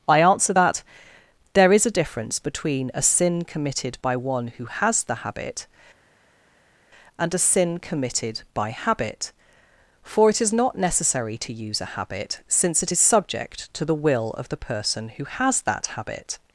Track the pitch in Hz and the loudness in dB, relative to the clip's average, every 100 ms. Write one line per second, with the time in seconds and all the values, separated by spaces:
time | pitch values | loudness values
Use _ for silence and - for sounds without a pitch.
0 | - 151 175 202 - 185 180 - - - | 4 6 6 4 2 4 2 0 -12 -20
1 | - - _ _ _ 196 185 208 233 190 | -20 -20 _ _ _ 6 8 8 4 0
2 | 156 - 110 - - - 160 135 131 - | -2 -4 -6 -6 -6 -4 -2 -2 -2 0
3 | - - 175 175 170 156 143 - 127 - | 2 4 2 0 -4 -4 -4 -4 -6 -4
4 | 131 127 131 131 117 - 117 - 214 226 | -2 -2 -2 -4 -4 -10 -10 0 0 0
5 | - 117 - - - - - _ - _ | -2 -6 -6 -8 -8 -10 -14 _ -20 _
6 | _ _ _ _ _ _ _ _ _ - | _ _ _ _ _ _ _ _ _ -20
7 | - - 170 180 - 196 175 175 - 156 | -20 -4 -2 0 2 4 2 -2 -4 -4
8 | 127 - 113 110 - - 107 110 - 220 | -2 -4 -6 -8 -8 -4 -4 -2 -2 -2
9 | 113 - - _ _ _ _ _ _ _ | -4 -6 -12 _ _ _ _ _ _ _
10 | - - 220 208 220 226 240 - 180 - | -4 4 4 4 0 2 0 0 0 0
11 | 156 131 110 113 - 113 107 104 - - | 0 -2 -4 -6 -8 -8 -6 -6 -6 -8
12 | 92 95 - - _ - 180 160 185 175 | -6 -6 -8 -10 _ 0 2 0 0 2
13 | - 220 - 110 120 - - - 156 156 | 4 4 2 -8 -8 -12 -14 -6 -2 2
14 | 151 123 113 - - 147 - 110 101 - | 2 2 0 -6 -8 -10 -6 -4 -4 -4
15 | 113 - 139 - 262 - - 104 - - | -8 -10 -10 -2 0 0 -2 -4 -6 -8
16 | 110 107 - - _ | -8 -10 -10 -14 _